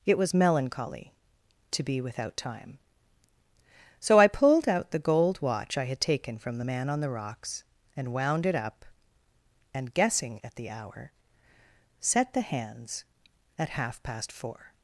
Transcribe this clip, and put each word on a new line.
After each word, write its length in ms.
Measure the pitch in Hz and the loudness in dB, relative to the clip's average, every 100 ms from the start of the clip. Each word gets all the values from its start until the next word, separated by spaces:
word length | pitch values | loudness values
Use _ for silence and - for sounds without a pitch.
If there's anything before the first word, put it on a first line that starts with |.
It 120 | - 175 | 2 2
was 160 | 185 | 4
melancholy 800 | 180 180 156 131 - 117 58 - _ _ _ _ _ _ | 4 6 4 0 -6 -8 -10 -16 _ _ _ _ _ _
to 120 | - | -6
be 180 | 139 131 | -2 -2
without 340 | 127 117 110 | -4 -6 -6
time, 440 | - 127 113 - 139 _ _ _ _ _ _ _ _ _ - - _ | -6 -10 -12 -16 -20 _ _ _ _ _ _ _ _ _ -20 -20 _
so 200 | - 214 | 6 8
I 80 | 208 | 8
pulled 420 | - 277 320 269 | 8 6 6 4
out 240 | 180 - | 0 -2
the 60 | 160 | -2
gold 440 | 156 160 175 190 | 2 4 4 2
watch 340 | 135 107 110 - | -2 -2 -4 -4
I 80 | |
had 160 | 127 131 | -4 -4
taken 380 | - 143 - 110 | 0 0 -2 -8
from 200 | 123 120 | -8 -6
the 60 | |
man 280 | 123 127 135 | -4 -4 -2
on 120 | 147 | -2
the 80 | 147 | -4
rocks 540 | 117 104 101 - - _ _ _ | -6 -8 -10 -12 -12 _ _ _
and 180 | - 127 | -8 -6
wound 320 | 123 139 156 | -2 0 0
it 100 | 180 | 0
up, 300 | 165 107 _ - - _ _ _ _ _ _ _ | -2 -4 _ -20 -20 _ _ _ _ _ _ _
and 200 | 135 127 | -8 -4
guessing 480 | 170 220 - 123 110 | 0 2 0 -6 -12
at 140 | - - | -14 -12
the 120 | 110 | -12
hour, 440 | 110 101 - 139 _ _ _ _ _ _ _ _ _ | -10 -12 -14 -18 _ _ _ _ _ _ _ _ _
set 320 | - 233 247 | 0 2 2
the 80 | 254 | -2
hands 640 | 226 135 110 113 117 - - _ _ _ _ - | -2 -4 -6 -12 -12 -12 -14 _ _ _ _ -6
at 140 | 156 | -4
half 320 | - 120 - | -2 -4 -6
past 300 | - 113 - | -10 -10 -10
four. 400 | - 117 - - _ | -8 -10 -10 -20 _